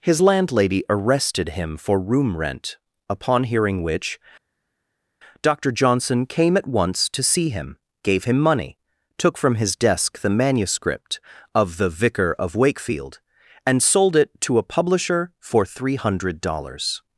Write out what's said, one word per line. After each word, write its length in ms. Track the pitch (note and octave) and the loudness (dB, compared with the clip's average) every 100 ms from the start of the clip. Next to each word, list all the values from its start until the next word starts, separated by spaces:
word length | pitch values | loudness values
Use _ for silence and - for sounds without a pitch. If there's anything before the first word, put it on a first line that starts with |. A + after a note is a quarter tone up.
His 180 | - D#3+ | 0 4
landlady 640 | F#3+ F#3+ F#3 A#2+ G2 F#2+ - | 4 4 2 2 2 0 0
arrested 640 | G#2 G#2 C#3 - - E2+ | 0 2 0 0 -4 -4
him 260 | D2+ E2 D2+ | -4 -6 -6
for 240 | - G2 | 0 0
room 360 | F#2 C3 C3 E2 | 2 0 0 -2
rent, 420 | D2+ C2 - - _ _ - | -4 -6 -12 -16 _ _ -8
upon 340 | - - B2 | -6 0 0
hearing 380 | B2+ A2+ G#2 F#2 | 2 0 0 0
which, 360 | E2 E2+ - - _ - _ _ _ _ _ _ _ _ - _ | -2 -4 -6 -12 _ -20 _ _ _ _ _ _ _ _ -20 _
Doctor 300 | D3+ D3 C#3 | -2 0 -2
Johnson 540 | A#2 C3 B2 - B2 B2+ | 2 2 2 0 -2 0
came 320 | - E3 F#3+ | 0 2 2
at 100 | - | 0
once 400 | A#2 F2+ F#2 - | 0 0 0 -4
to 140 | - | -2
see 260 | B2+ - D#3+ | -2 0 -2
him, 280 | G2 C#2 - _ _ | -4 -8 -14 _ _
gave 220 | - F#2+ B2 | 0 0 2
him 140 | B2+ | 2
money, 380 | D#3 C#3+ D2+ - _ _ _ - | 2 0 -4 -14 _ _ _ -2
took 200 | F3 - | -2 2
from 180 | C3+ A2+ | 0 2
his 220 | G#2 - | 0 2
desk 420 | A2+ F2+ - - | 2 2 -2 -4
the 100 | G#2 | -2
manuscript 920 | G#2 C3+ B2+ F#2+ - F2 C2+ _ - - - - A2+ | 0 2 0 -2 -2 -4 -6 _ -12 -12 -20 -4 0
of 220 | G2 E2 | 0 0
the 120 | F#2+ | -4
"Vicar 460 | D#2+ A#2 - F2 - | 0 -2 0 -2 -2
of 180 | F#2 G#2 | -4 0
Wakefield," 640 | C3+ - - D#2 C2+ - _ _ _ - - | 0 0 -6 -6 -8 -16 _ _ _ -6 0
and 160 | C3 | 2
sold 360 | - G3 F#3+ D#3 | 2 4 4 4
it 120 | C#3+ _ | 2 _
to 160 | - A#2 | 0 0
a 60 | |
publisher 680 | - - F3 F3+ - F3 F3 _ | 2 -2 0 0 0 -4 -4 _
for 260 | - A#2 F#2+ | 0 0 0
three 300 | - C3 C3+ | -4 -6 -2
hundred 460 | A2 F#2 F#2 D#2+ | -2 -2 -4 -4
dollars. 600 | F2+ D#2 C#2 C2 - - _ | -4 -4 -8 -8 -8 -8 _